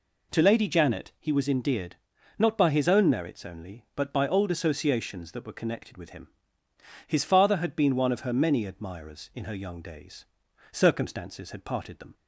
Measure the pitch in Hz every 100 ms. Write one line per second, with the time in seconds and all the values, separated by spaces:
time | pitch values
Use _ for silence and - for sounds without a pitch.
0 | _ _ _ - 175 220 202 170 147 98
1 | - _ - 143 135 131 143 117 87 -
2 | _ _ _ - 220 220 170 147 143 202
3 | 185 107 87 - 95 82 87 113 _ -
4 | 139 139 139 190 202 170 165 143 147 120
5 | - 95 82 120 110 - 113 113 - -
6 | 85 82 - _ _ _ _ _ - -
7 | - 151 - 190 196 185 160 147 143 127
8 | 127 120 131 123 160 135 101 92 101 87
9 | 78 76 - - 107 101 95 87 85 76
10 | - - - _ _ _ - - 180 -
11 | - - 87 - 90 98 - 110 - -
12 | 92 -